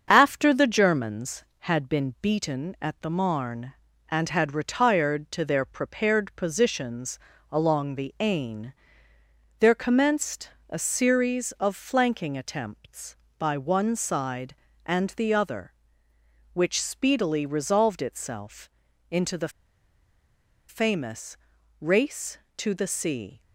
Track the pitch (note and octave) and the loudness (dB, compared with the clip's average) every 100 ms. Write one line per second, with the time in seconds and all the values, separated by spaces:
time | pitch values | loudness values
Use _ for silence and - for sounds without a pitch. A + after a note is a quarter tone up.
0 | - G#3+ C#4 - D4 C4 C#4 G#3+ F#3+ D#3 | 8 8 8 4 4 6 4 6 4 4
1 | A2+ G#2 B2+ - _ _ - D#3+ C3 D3+ | -2 -6 -8 -12 _ _ -2 -2 0 -2
2 | C3+ A#2+ G#3 G#3+ - C3 E3 - D3+ - | -2 -2 -2 -2 -4 -6 -8 -6 -8 -6
3 | D#3 F3 F#3+ D3+ B2 A#2 B2 - _ _ | -4 -2 0 0 -4 -6 -10 -16 _ _
4 | _ D#3+ D#3+ E3 D3+ D3 - - B3 F#3+ | _ -2 0 0 0 -2 -6 2 4 4
5 | D3 D3+ D3+ - D3+ C#3+ C3 - C#3+ - | 2 -2 -6 -6 0 0 0 -6 -8 -2
6 | G#3+ G#3+ G#2 - F3 D#3 A#3+ - B2+ A#2+ | 0 0 -2 -6 -4 2 2 2 -8 -8
7 | B2+ - - _ _ D3+ D#3+ D3+ C#3+ C3+ | -10 -12 -18 _ _ 0 2 2 -2 -6
8 | C3+ _ G#3+ F3 A#2+ G#2+ A#2 - _ - | -8 _ 0 0 -2 -8 -10 -14 _ -20
9 | _ _ _ _ _ _ A3 A3+ - B3 | _ _ _ _ _ _ 4 4 2 4
10 | C#4+ D4+ - - - _ - E3 - - | 4 2 -4 -8 -16 _ -10 -6 -4 0
11 | B3+ B3+ B3 B3 A#3+ - G3+ G3 - C4 | 2 4 2 -2 -6 -2 -2 -2 -2 2
12 | B3 A3+ D#3 C3+ - D#3 A2 G#2 - - | 2 0 -6 -6 -6 -6 -8 -10 -20 -18
13 | - - _ _ D#3 C#3+ C3+ F#3 G#3+ A3+ | -18 -18 _ _ -2 -2 0 2 2 -2
14 | - D#3+ C3 B2 B2+ - _ _ - F3+ | -2 -2 -2 -6 -10 -16 _ _ -2 0
15 | F#3+ - A3 G#3+ G#3 A2 F2 _ _ _ | 0 -2 0 2 0 -6 -10 _ _ _
16 | _ _ _ _ _ F3 F3 - - - | _ _ _ _ _ 0 0 0 -6 -2
17 | C4 C#4 F3+ D#3 C#3+ D3 C#3 G3+ A3 F3+ | 0 2 2 0 -2 -4 2 2 2 0
18 | B2 - - A2+ G#2 - - _ _ _ | -6 -6 -10 -10 -12 -18 -20 _ _ _
19 | _ E3+ F3 E3+ E3 - _ _ _ _ | _ -2 -2 -2 -6 -8 _ _ _ _
20 | _ _ _ _ _ _ _ - A3 F#3+ | _ _ _ _ _ _ _ -2 0 0
21 | A#2+ A2 - - _ _ _ _ D#3 G3+ | -4 -10 -14 -18 _ _ _ _ 2 2
22 | C#4+ - - - _ - A3 F#3+ G3 - | 2 -6 -12 -14 _ -6 -4 -2 -4 -2
23 | E3+ C3 G2+ C#3 _ | -4 -4 -8 -16 _